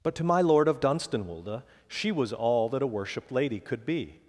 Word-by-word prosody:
But 160 - -1
to 165 - -4
my 175 +1 +4
Lord 155 -3 +6
of 155 -1 +3
Dunstanwolde 110 - -3 0.2
she 215 - -2
was 130 - -1
all 115 0 +2
that 135 +1 -3
a 140 - +2
worshipped 105 +3 -7
lady 130 -5 -1
could 115 +6 -8
be. 120 - -4
135 Hz, 210 wpm, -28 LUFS, 110-155 Hz, 0.2 s, Lord